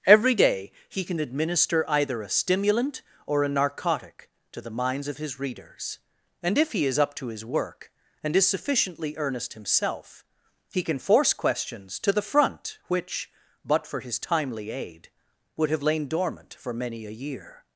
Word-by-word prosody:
Every 215 +6 +10
day 100 - +3 0.2
he 190 - -3
can 175 -2 -4
administer 160 +3 +2
either 140 -7 +1
a 100 - -12
stimulant 210 - +2 0.2
or 145 0 +2
a 145 - 0
narcotic 140 0 -1 0.2
to - - -9
the 115 - -10
minds 130 +4 -2
of 145 - -5
his 150 -3 -6
readers; 135 -3 -6 0.4
and 175 +4 +1
if 310 +1 +4
he 165 - +1
is 135 - 0
up 145 -1 +3
to 130 - -6
his 110 -1 -7
work - - -4 0.3
and 155 +2 -1
is 190 -1 +7
sufficiently 180 - +1
earnest 135 -5 -3
himself, 105 -4 0 0.5
he 185 - +1
can 160 -4 -2
force 225 - +5
questions 115 -6 -3
to 200 - +3
the 210 +1 0
front 430 +9 +1
which, 180 -1 -2 0.4
but - - +2
for - - -5
his 120 -3 -3
timely 130 -11 -2
aid, 85 -10 -8 0.5
would 155 -1 +2
have 155 -2 -1
lain 155 -1 +1
dormant 175 +4 -3
for 120 -3 -6
many 115 -2 -5
a - - -9
year. 135 +5 -9
150 Hz, 170 wpm, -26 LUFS, 125-180 Hz, 0.5 s, Every